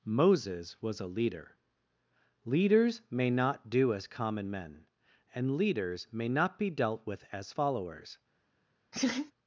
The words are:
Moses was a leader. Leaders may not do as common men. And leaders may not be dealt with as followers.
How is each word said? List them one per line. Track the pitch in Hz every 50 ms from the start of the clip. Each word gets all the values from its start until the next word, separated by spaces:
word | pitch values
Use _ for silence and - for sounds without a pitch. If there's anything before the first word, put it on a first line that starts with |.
| _
Moses | 107 107 123 160 196 196 147 107 98 90 87 85 - - _
was | - 110 104 -
a | 101
leader. | 92 92 110 117 113 - 80 - - _ _ _ _ _ _ _ _ _ _ _ _ _ _ _ _ _ _ _
Leaders | 117 131 165 196 202 208 220 233 240 226 - _ _
may | 120 123 127 123
not | 123 127 127 131 143 - _ 107
do | 110 127 135 123 107
as | 98 98
common | - - - 117 110 107 104 101 98
men. | 101 98 87 78 73 76 78 _ _ _ _ _ _ _ _ _ -
And | 123 127 135 135
leaders | 151 208 214 170 110 95 90 90 90 - _
may | 113 113 117
not | 117 127 147 170 185 -
be | - 208 196
dealt | 156 143 123 110 113 110 _
with | 107 98 - - -
as | - 98 98 -
followers. | - - 147 143 135 110 92 85 78 78 - - - _ _ _ _ _ _ _ _ _ _ _ _ _ _ _ - - 269 240 233 262 302 - _ _ _